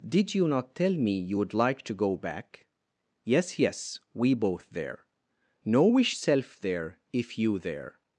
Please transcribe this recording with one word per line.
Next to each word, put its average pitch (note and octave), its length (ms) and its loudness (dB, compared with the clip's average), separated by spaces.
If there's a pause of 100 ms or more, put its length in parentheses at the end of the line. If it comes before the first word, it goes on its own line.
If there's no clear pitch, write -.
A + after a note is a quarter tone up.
"Did F#3+ 260 2
you F#3+ 140 2
not C3 260 0
tell F#3 200 0
me G#2+ 260 2
you F#2 180 -2
would G2+ 180 0
like B2 300 0
to A2+ 100 -8
go G2 220 0
back?" - 500 -10 (600)
"Yes, D3+ 340 0
yes, - 400 -2 (140)
we B2+ 200 2
both G2+ 380 -2
there; C#2+ 340 -10 (600)
no B2 220 4
wish A#3+ 320 4
self C#3 440 0
there, F2 380 -4 (140)
if A#2+ 260 -4
you A2 200 0
there!" C#2+ 400 -10 (200)